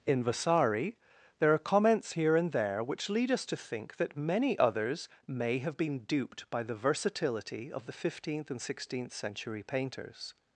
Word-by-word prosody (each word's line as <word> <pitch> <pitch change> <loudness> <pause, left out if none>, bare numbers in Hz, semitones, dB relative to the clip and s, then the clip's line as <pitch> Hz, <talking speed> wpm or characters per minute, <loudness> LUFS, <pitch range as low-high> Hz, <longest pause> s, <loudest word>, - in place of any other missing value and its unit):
In 130 -4 +4
Vasari 160 - +3 0.4
there 155 -1 +7
are 155 +3 0
comments 215 +1 +5
here 160 -1 +4
and 170 +1 +3
there 105 -3 +1
which 125 - -4
lead 235 +5 +2
us 250 - +2
to - - -3
think - - -9
that 170 -4 -2
many 200 - +1
others 110 +8 +2 0.2
may 120 -1 -1
have 145 +2 -4
been 150 -5 -1
duped 130 +2 -3
by 120 -1 -2
the 120 +1 -5
versatility 105 - -1
of - - -8
the - - -10
fifteenth 155 -1 -4
and 130 -4 -6
sixteenth 130 -2 -6
century 105 +1 -6
painters. 130 +4 -6
145 Hz, 170 wpm, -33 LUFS, 120-170 Hz, 0.4 s, there